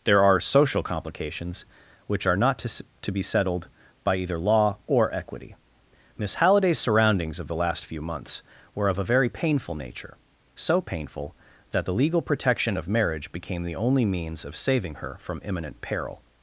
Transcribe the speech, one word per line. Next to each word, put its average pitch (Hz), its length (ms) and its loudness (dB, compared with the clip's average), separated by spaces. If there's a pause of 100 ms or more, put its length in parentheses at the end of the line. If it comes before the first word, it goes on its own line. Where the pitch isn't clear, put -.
There 101 200 6
are 95 160 6
social 135 420 4
complications 80 840 -6 (420)
which - 180 -2
are 90 120 4
not 123 220 2
to - 240 -2 (200)
to - 80 -2
be 95 100 -2
settled 90 460 2 (360)
by 95 120 2
either 90 240 -2
law 104 380 4 (100)
or 120 260 2
equity. 64 420 -10 (640)
Miss 104 180 -2
Halliday's 185 440 4
surroundings 104 600 2
of 80 80 -6
the 82 140 -4
last 85 240 -2
few 78 160 -8
months 80 400 -8 (320)
were 101 160 0
of 92 80 0
a 95 140 -2
very 127 180 4
painful 143 460 -2
nature; 65 420 -12 (380)
so 175 260 0
painful, 76 540 -8 (340)
that 90 160 -2
the 92 100 -2
legal 160 280 2
protection 123 560 0
of 80 100 -4
marriage 90 460 0
became 87 300 -6
the 85 120 -4
only 123 300 2
means 85 400 -2
of 71 100 -10
saving 98 480 0
her 67 160 -10
from 85 240 -8
imminent 82 380 -6
peril. 67 420 -6 (200)